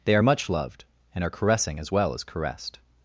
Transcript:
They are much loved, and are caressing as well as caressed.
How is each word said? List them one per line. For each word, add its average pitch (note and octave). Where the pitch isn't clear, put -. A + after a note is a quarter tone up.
They G#2
are G#2
much C#3
loved, D2+
and F2+
are E2
caressing G2+
as D2+
well F#2+
as -
caressed. -